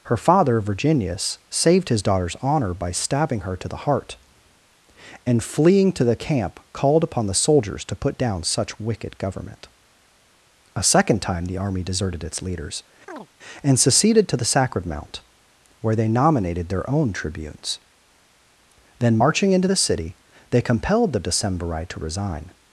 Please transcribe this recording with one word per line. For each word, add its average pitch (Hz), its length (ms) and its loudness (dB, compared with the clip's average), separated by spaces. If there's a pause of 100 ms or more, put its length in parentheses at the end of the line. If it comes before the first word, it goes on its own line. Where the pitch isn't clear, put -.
Her 120 140 0
father, 156 440 4
Virginius, 101 760 -2 (100)
saved 180 400 2
his 110 120 2
daughter's 92 400 0
honor 131 320 0
by 87 180 -4
stabbing 135 500 -2
her 92 160 -6
to - 100 -12
the - 100 -8
heart, - 400 -2 (1080)
and 117 180 2
fleeing 185 500 4
to - 100 0
the 120 120 4
camp 117 440 -4 (140)
called 151 300 2
upon 120 240 -2
the 98 60 -4
soldiers 104 520 2
to - 100 -8
put - 220 -4
down 101 260 -2
such - 360 -4
wicked 104 380 -8
government. - 500 -10 (1080)
A - 80 -4
second 151 380 4
time 87 240 -4
the 92 120 -6
army 95 260 -2
deserted 90 400 -4
its - 180 -10
leaders, 90 420 -8 (800)
and 135 160 4
seceded 208 500 4
to 139 80 -2
the 123 100 -4
SACRED 123 400 0
MOUNT, - 340 -10 (600)
where 110 160 0
they 110 120 0
nominated 107 600 2
their 92 220 -4
own 139 220 0
Tribunes. - 680 -8 (1200)
Then, 113 200 4
marching 156 360 4
into 185 160 4
the 190 100 2
city, 85 400 -2 (360)
they 123 100 4
compelled 160 540 0
the 101 80 -2
Decemviri 85 680 -4
to - 100 -12
resign. 82 540 -6 (200)